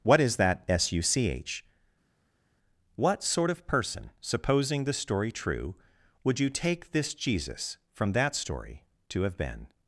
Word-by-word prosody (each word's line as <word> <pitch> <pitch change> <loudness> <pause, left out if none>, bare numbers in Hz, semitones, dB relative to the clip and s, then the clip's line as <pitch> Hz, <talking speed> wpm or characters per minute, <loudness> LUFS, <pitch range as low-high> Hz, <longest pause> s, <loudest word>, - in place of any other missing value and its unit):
What 140 +7 +9
is 125 -5 +4
that 95 -3 +3
SUCH? 85 -1 +2 1.3
What 180 - +2
sort 170 0 +3
of 175 0 -4
person, - - -1
supposing 140 +1 +1
the 145 +1 0
story 105 -3 -1
true, - - -5 0.5
would 130 +1 +2
you 140 - +4
take 170 +4 -2
this 150 -1 0
Jesus, 125 - -3 0.2
from 110 -2 -1
that 140 +4 +3
story, - - -5 0.3
to 90 - -1
have 95 -1 -1
been?" 65 -5 -7
135 Hz, 140 wpm, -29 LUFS, 100-150 Hz, 1.3 s, What